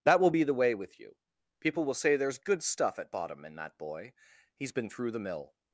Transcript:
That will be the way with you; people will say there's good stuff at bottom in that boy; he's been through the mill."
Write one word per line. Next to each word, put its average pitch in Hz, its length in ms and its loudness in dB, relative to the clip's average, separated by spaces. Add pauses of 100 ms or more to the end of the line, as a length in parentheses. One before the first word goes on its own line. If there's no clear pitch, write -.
That 175 160 6
will 180 120 6
be 160 140 4
the 143 100 2
way 123 220 2
with 98 240 -12
you; - 160 -20 (440)
people 156 240 -2
will 135 100 0
say 147 220 4
there's 135 220 -2
good 185 260 -2
stuff - 360 -2
at - 120 -10
bottom 78 320 -8
in 78 120 -16
that 78 220 -12
boy; 78 360 -10 (420)
he's 135 160 -10
been 113 180 -4
through 120 220 -6
the 113 80 -6
mill." 85 360 -8 (180)